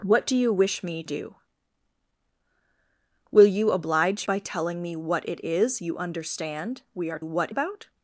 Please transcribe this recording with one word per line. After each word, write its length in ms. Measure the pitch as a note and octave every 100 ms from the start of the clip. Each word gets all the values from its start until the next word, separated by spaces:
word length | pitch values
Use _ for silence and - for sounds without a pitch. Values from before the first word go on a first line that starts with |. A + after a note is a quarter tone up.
"What 220 | G3 A3+
do 100 | -
you 160 | B3+ B3
wish 320 | F#3+ F#3+ -
me 200 | F3 E3
do? 320 | D#3+ D3 - - _ _ _ _ _ _ _ _ _ _ _ _ _ _ _ _ _ _ _
Will 140 | G#3
you 260 | G#3 F#3+ A3
oblige 560 | F3+ D#3+ D#3 F3+ G3+ -
by 140 | G3
telling 420 | G3+ F3+ E3 F3
me 140 | F3 D#3+
what 320 | D#3+ E3 -
it 160 | F3
is 380 | D#3+ E3 B3 B3+
you 160 | E3+ -
understand 840 | F3 E3 D#3+ - D#3 D3+ F#3+ C4 _
we 160 | F#3 E3
are 100 | D#3+
what 320 | D#3+ E3 E3
about?" 380 | G#3+ E4 G#4 - _